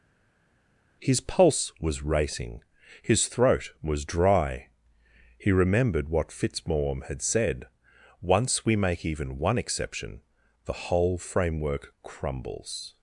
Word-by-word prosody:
His 130 -1 +2
pulse 175 -8 +4
was 80 -3 -3
racing; 75 -5 -2 0.4
his - - +4
throat - - +2
was 75 -2 -3
dry. 80 -6 +2 0.7
He 100 - +2
remembered 95 - +3
what 80 - -1
FitzMaugham 70 -4 -3
had - - -9
said: 65 0 +1 0.5
Once 130 +2 +2
we 115 -1 +4
make 90 -4 0
even 75 -5 -5
one - - +1
exception, - - -5 0.4
the - - -7
whole 90 0 +2
framework 80 -5 -3
crumbles. 65 -2 -8
80 Hz, 110 wpm, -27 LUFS, 70-95 Hz, 0.7 s, pulse